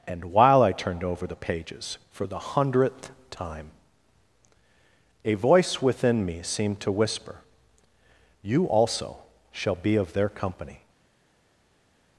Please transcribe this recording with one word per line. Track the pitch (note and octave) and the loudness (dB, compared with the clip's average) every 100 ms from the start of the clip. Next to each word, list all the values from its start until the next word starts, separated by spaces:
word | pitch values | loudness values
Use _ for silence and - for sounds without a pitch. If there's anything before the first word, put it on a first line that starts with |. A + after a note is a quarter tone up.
| - | -10
and, | F2 | -12
while | F2 G2 C3 C3+ | 0 6 8 8
I | A2 | 6
turned | F2+ G2+ F2 | 2 -6 -4
over | F2+ F2 F2 | -6 -6 -8
the | |
pages | - - E2+ D#2+ C#2+ - - _ | -8 -6 -6 -6 -14 -14 -14 _
for | - | -10
the | G2 F#2+ | -8 -8
hundredth | - - C#3 B2+ C3 - - - _ | -4 -2 2 2 0 -2 -20 -20 _
time, | - E2+ D#2 D#2 _ _ _ _ _ _ _ _ _ _ _ _ _ _ _ | -12 -10 -10 -16 _ _ _ _ _ _ _ _ _ _ _ _ _ _ _
a | A2+ | -2
voice | G#2 A#2+ F3+ F3+ - | 0 4 4 4 0
within | C3 A#2+ B2 A#2 | 0 2 2 2
me | F#2 E2+ | 0 -6
seemed | F2+ - G#2 G2+ | -8 -4 -2 -2
to | - | -4
whisper: | G2 A2 - - - _ _ _ _ _ _ _ _ _ _ | 0 0 -2 -12 -18 _ _ _ _ _ _ _ _ _ _
'You | G2 C3+ F#3 | -2 0 2
also | G#2+ A#2 - - - - _ _ | 2 2 -2 -8 -12 -20 _ _
shall | - A2 F2 | -6 -4 -2
be | G#2+ G#2+ | 0 0
of | F2 | 0
their | G2 G2+ | -2 -2
company!' | - G2 - - - _ _ _ _ _ _ _ _ _ _ _ _ _ | -2 -8 -6 -16 -18 _ _ _ _ _ _ _ _ _ _ _ _ _